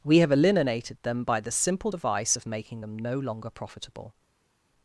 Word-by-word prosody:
We 155 +2 +7
have 170 -3 +6
eliminated 140 - +3
them 120 0 -3
by 110 - 0
the 120 - -9
simple 190 - +1
device 125 - 0
of 125 - -12
making 110 0 -9
them 110 0 -11
no 120 +3 -4
longer 115 -4 -7
profitable. - - -15
120 Hz, 175 wpm, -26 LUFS, 110-155 Hz, -, We